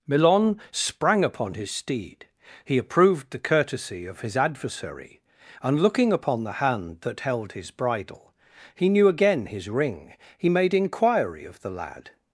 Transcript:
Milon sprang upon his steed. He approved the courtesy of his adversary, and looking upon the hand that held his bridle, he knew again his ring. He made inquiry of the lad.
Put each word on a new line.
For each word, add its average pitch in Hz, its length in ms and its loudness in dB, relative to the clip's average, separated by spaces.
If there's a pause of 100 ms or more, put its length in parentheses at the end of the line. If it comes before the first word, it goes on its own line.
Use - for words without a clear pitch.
Milon 190 520 4 (120)
sprang - 520 0
upon 113 300 -4
his 104 160 -8
steed. - 560 -8 (400)
He 131 140 0
approved 170 500 4
the 123 100 -10
courtesy 131 680 -2
of 92 140 -14
his 107 140 -6
adversary, 127 880 -6 (400)
and 143 200 0
looking 220 320 2
upon 120 300 -2
the 107 200 -6
hand 92 380 -4
that 117 200 -8
held 117 300 -4
his 92 180 -14
bridle, - 640 -6 (400)
he 185 160 0
knew 202 200 6
again 175 380 2
his 98 220 -10
ring. 110 440 -4 (240)
He 175 120 0
made 180 240 2
inquiry 190 680 0
of - 180 -18
the 101 80 -8
lad. 73 420 -12 (220)